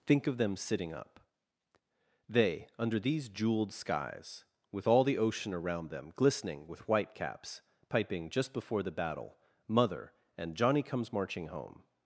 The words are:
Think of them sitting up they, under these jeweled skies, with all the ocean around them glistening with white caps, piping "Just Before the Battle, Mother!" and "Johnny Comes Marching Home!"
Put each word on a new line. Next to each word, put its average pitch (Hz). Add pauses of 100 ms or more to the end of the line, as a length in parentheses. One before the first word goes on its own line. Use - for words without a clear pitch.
Think 147
of 131
them 104
sitting 90
up - (1080)
they, 107 (120)
under 113
these 143
jeweled 110
skies, - (260)
with 98
all 120
the 131
ocean 107
around 85
them 73
glistening 92
with 80
white 107
caps, - (280)
piping 92
"Just 131
Before 110
the 92
Battle, 78 (320)
Mother!" 107 (240)
and 85
"Johnny 131
Comes 123
Marching 95
Home!" 78 (220)